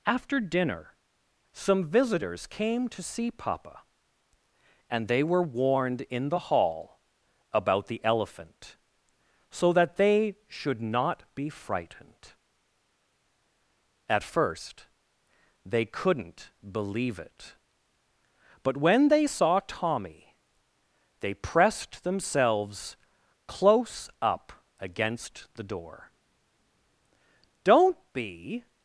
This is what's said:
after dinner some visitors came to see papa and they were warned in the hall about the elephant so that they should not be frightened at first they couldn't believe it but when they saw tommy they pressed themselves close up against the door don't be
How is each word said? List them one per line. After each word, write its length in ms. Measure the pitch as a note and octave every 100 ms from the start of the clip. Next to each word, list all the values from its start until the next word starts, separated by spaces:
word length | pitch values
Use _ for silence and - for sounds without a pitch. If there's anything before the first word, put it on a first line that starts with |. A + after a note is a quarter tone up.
after 340 | - B3 - C#4
dinner 560 | G3 F3+ E3+ E2+ D#2 _ _ _ _ _ _
some 380 | - - F#3+ D#3+
visitors 580 | G#3 B3+ G3 F2+ F2 -
came 400 | - A3 A#3 B3+
to 160 | -
see 280 | - - A#3
papa 520 | - - E2 - - _ _ _ _ _ _ _ _ _ _ _
and 180 | A#2 G#2+
they 160 | B2
were 200 | D#3 F3+
warned 580 | E3+ A#2+ C3 C3+ B2+ B2
in 280 | - B2 C#3
the 180 | - -
hall 540 | C#3 F2 D#2+ - _ _ _ _ _ _
about 360 | A2 G2 G2 G2+
the 140 | A#2
elephant 760 | A2 A2+ G2+ - D#2+ _ - - _ _ _ _ _ _ _
so 220 | - F3
that 240 | F3 F3 -
they 400 | G3+ G#3 A3 G3 _
should 320 | - D3 A#2
not 440 | A2+ A#2+ D3 - -
be 140 | - D3
frightened 840 | - - F#2+ E2+ - - _ - _ _ _ _ _ _ _ _ _ _ _ _ _ _ _ _ _ -
at 160 | G#2
first 600 | - F3 A#2+ E2 - - - _ _ _ _ _ _ _
they 200 | F#2+ A#2
couldn't 680 | A2+ - F#3+ D#3 E2+ - - _ G2+
believe 480 | G2+ G2+ G#2 B2 F#2+
it 360 | - _ - - _ _ _ _ _ _ _ _ _ _
but 140 | C3+ C3
when 320 | D#3 A#3 D4
they 180 | B3 C#4+
saw 340 | - E3 F#3 -
tommy 720 | - E3+ C3+ F#2 - _ _ _ _ _ _ _ _ _ _
they 140 | G2+
pressed 720 | G2+ - E3 G3+ - - -
themselves 960 | F3+ F#3+ - C#3+ B2 G#2+ G#2 G#2 - - _ _ _ _ -
close 640 | - G3 A3 A#3 - - _
up 320 | A2+ F#2 - - _ _
against 680 | F#2+ F2+ A2 A#2 - - - -
the 80 |
door 480 | G2+ F#2+ E2 - - _ _ _ _ _ _ _ _ _ _ _ _ _ _ _
don't 340 | F#3 C4 F#4 - _
be 540 | C3 G#2+ E2+ F#2+ A#3+ _ _